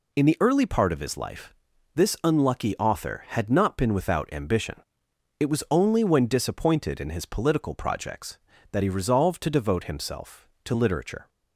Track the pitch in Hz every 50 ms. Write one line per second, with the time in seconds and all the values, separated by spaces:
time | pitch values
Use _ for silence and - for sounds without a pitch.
0 | _ _ _ 147 139 151 160 _ 185 240 277 277 262 - - - 104 90 82 71
1 | 73 67 - 71 - 50 - - - - _ _ _ _ _ _ _ _ _ 143
2 | 185 214 - - - 165 160 156 139 131 127 - - 107 95 - 104 110 107 -
3 | - 67 52 - - - - 120 107 110 127 170 214 185 _ - 131 113 104 95
4 | - - 90 76 - - - 73 73 73 110 110 - - - - _ _ _ _
5 | _ _ _ _ _ _ _ _ 151 135 151 143 - _ 143 170 196 214 220 226
6 | 226 190 160 139 123 110 127 123 - - - - - 165 165 147 - - 69 -
7 | - 76 80 85 - _ - - 110 147 156 147 - - - - - - - -
8 | - - - - - - - _ _ _ _ - _ - - 104 98 98 92 98
9 | 92 117 123 131 151 185 170 - - 165 147 147 104 110 95 85 - - 76 69
10 | - - 76 - - - - - _ _ _ _ _ - 123 117 120 107 90 71
11 | - - - 76 - _ _ _ _ _ _